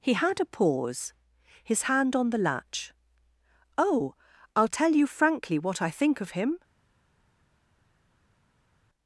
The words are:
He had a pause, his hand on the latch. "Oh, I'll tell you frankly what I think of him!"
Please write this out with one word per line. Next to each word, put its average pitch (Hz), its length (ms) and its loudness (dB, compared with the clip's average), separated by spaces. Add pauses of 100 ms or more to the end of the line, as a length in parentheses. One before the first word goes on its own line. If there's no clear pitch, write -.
He 254 120 0
had 349 260 0
a 370 60 0
pause, 131 680 -2 (500)
his - 200 -2
hand 262 320 0
on 247 160 2
the 226 80 -2
latch. - 520 -4 (840)
"Oh, 269 380 0 (400)
I'll 220 160 4
tell 320 240 2
you 294 100 6
frankly 277 540 0
what 180 200 -6
I 165 120 -2
think 285 280 0
of 190 140 -10
him!" 247 240 -2 (2500)